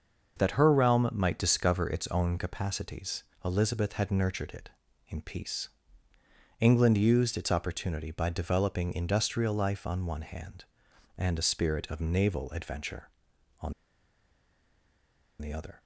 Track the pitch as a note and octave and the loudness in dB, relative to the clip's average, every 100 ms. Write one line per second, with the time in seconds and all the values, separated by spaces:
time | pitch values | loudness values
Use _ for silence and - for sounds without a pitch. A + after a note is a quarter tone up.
0 | _ _ _ - F#2+ - D#3 C#3 B2 A#2+ | _ _ _ 0 0 4 6 6 6 4
1 | A#2+ G#2 F2+ E2+ F2+ - F#2 F2+ E2+ F2 | 2 2 0 2 -2 2 2 2 0 -4
2 | - F2+ F2 F2 - - G2 - - - | -2 0 0 0 -4 -4 -4 -4 -8 -10
3 | F#2+ - _ _ F2+ F#2 G#2+ G#2+ G#2 - | -10 -10 _ _ -2 2 0 0 -4 -2
4 | G2 F#2+ F#2 - D#2 - - _ _ _ | 0 2 0 -2 -10 -10 -16 _ _ _
5 | _ E2 - F#2 F2 - - _ _ - | _ -10 -8 -10 -8 -10 -10 _ _ -20
6 | _ _ _ _ _ _ A2+ A#2+ A#2+ G#2 | _ _ _ _ _ _ 6 8 6 6
7 | A2 A#2+ B2 - - E2+ F2 - F#2 D#2 | 6 4 2 -2 -2 0 -2 -6 -4 -4
8 | D#2 - E2+ E2+ F2 F#2 G2 - F2 - | -6 -2 -2 -2 0 0 0 0 -4 -2
9 | F2 G2+ - A#2+ A2+ G#2 G2 G2+ - F#2 | 0 0 0 -2 -2 0 -2 -2 -4 -4
10 | F2 D2+ D2+ - - - - _ _ _ | -4 -6 -8 -10 -12 -14 -20 _ _ _
11 | _ - F#2 E2 - - E2 D2+ - D#2+ | _ -4 -2 0 -2 0 0 0 -4 -4
12 | D#2+ F2+ G2+ C#2+ - E2 - C#2 - - | 0 2 2 0 -6 -8 -8 -8 -8 -12
13 | - _ _ _ _ _ - - _ _ | -16 _ _ _ _ _ -10 -10 _ _
14 | _ _ _ _ _ _ _ _ _ _ | _ _ _ _ _ _ _ _ _ _
15 | _ _ _ - D2+ D#2 D#2 - | _ _ _ -12 -8 -8 -8 -16